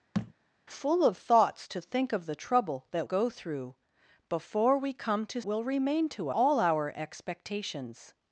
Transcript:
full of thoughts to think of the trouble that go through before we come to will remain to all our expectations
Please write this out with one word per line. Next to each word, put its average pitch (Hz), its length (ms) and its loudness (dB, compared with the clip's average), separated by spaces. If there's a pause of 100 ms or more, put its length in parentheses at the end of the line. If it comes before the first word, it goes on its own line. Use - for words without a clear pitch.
(680)
full 330 360 0
of 208 120 4
thoughts - 520 4
to 185 120 -6
think 254 320 -2
of 175 140 -4
the 196 80 -4
trouble 196 560 -2
that 160 180 -2
go 196 280 0
through 135 440 -8 (540)
before 220 500 0
we 269 140 -4
come 214 340 -2
to 240 180 -6
will 214 200 -2
remain 277 460 0
to 147 220 -4
all 254 280 2
our 156 360 2
expectations 156 1160 -10 (180)